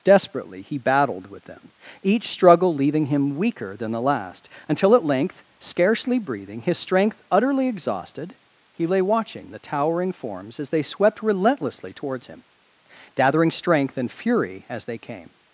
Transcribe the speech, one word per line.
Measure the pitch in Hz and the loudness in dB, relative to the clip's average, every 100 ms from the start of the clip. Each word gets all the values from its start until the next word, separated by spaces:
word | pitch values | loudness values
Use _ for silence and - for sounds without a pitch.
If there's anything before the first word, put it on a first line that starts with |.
Desperately | - 196 - 127 92 95 | 8 6 6 -10 -10 -14
he | - 143 | -10 -4
battled | 123 139 135 95 95 | 0 2 2 -2 -10
with | 95 | -18
them, | - 87 - _ - - | -18 -20 -20 _ -20 -4
each | 196 220 - | 0 0 -2
struggle | - 180 170 185 | 6 8 8 6
leaving | 147 143 151 143 | 2 0 0 0
him | 143 139 | 0 0
weaker | 139 226 - 101 104 | 0 -4 -4 -12 -8
than | 110 | -6
the | 113 | -2
last, | 127 135 92 - - - - | 0 -2 -4 -14 -20 -20 -6
until | 156 196 240 | 0 4 4
at | |
length, | 160 131 170 - _ _ | 4 0 -2 -6 _ _
scarcely | - - 180 226 - 247 | -10 0 2 2 0 -2
breathing, | 190 104 98 113 | -2 -8 -8 -6
his | 143 165 | -4 -4
strength | - 185 208 - _ | 0 2 2 -2 _
utterly | 185 262 269 262 | 2 2 0 -2
exhausted, | 208 127 98 82 - 170 - _ _ _ | -4 -6 -6 -8 -12 -14 -16 _ _ _
he | - 165 | -6 -2
lay | 190 | 0
watching | 185 226 214 104 87 | 2 0 -2 -12 -16
the | 107 | -18
towering | - 143 151 170 185 | -8 -2 0 0 -2
forms | - 120 92 101 117 | -4 -10 -10 -12 -10
as | 139 | -4
they | 160 | -2
swept | 143 - 202 - | -4 2 2 2
relentlessly | 220 196 208 285 131 - 92 | -2 2 2 0 -4 -6 -14
towards | - 143 131 - | -10 -8 -8 -10
him, | 80 _ _ _ _ _ - - - | -20 _ _ _ _ _ -20 -10 2
gathering | 131 156 165 | 2 4 2
strength | - - 156 139 - | 0 0 2 0 -4
and | 120 | -8
fury | - 226 240 98 95 - | -4 0 0 -2 -8 -12
as | 120 - | -10 -10
they | 117 | -12
came. | - 107 82 _ _ | -12 -16 -16 _ _